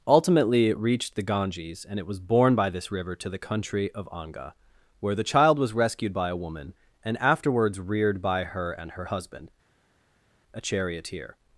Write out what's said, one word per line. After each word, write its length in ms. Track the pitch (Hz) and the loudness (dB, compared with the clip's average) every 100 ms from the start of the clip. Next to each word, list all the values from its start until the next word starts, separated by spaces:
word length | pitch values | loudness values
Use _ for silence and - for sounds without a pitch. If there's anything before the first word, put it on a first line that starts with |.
| - | 6
Ultimately 600 | 151 165 160 110 120 113 | 6 6 4 4 4 4
it 80 | 104 | 2
reached 380 | 113 123 - | 0 -2 -2
the 60 | - | -6
Ganges, 640 | 98 101 95 87 82 82 | -2 -2 -2 -6 -12 -14
and 140 | - 101 | -10 -8
it 80 | 87 | -8
was 120 | 98 | -10
borne 360 | 92 117 127 | 2 6 6
by 140 | 117 98 | 6 2
this 220 | 90 - | -2 -6
river 240 | 95 87 90 | -6 -6 -8
to 120 | 98 | -8
the 80 | 95 | -10
country 540 | - 107 - 101 98 | -6 -6 -2 -2 -2
of 180 | 104 92 | -6 -12
Anga, 420 | 87 80 76 67 _ _ _ _ _ | -12 -12 -12 -16 _ _ _ _ _
where 160 | 101 | -2
the 80 | 101 | -2
child 360 | 110 139 156 151 | 2 6 6 6
was 140 | 123 | 2
rescued 400 | 110 117 - 110 | 2 0 0 -4
by 160 | 95 90 | -2 -2
a 60 | |
woman 380 | 90 85 80 73 - _ _ | -4 -6 -8 -12 -18 _ _
and 140 | 113 113 | -8 0
afterwards 640 | 131 156 147 123 107 95 | 2 2 2 2 2 0
reared 420 | 92 104 107 95 | -4 2 2 2
by 220 | 95 92 | -2 -2
her 280 | 90 92 87 | -4 -6 -6
and 200 | - 82 | -6 -12
her 140 | - | -12
husband, 480 | 90 95 85 - 80 _ _ _ _ _ _ _ _ _ _ | -6 -6 -6 -16 -16 _ _ _ _ _ _ _ _ _ _
a 60 | 90 | -12
charioteer. 760 | - 101 92 85 - 85 60 - _ | -4 -2 -2 -6 -8 -10 -12 -18 _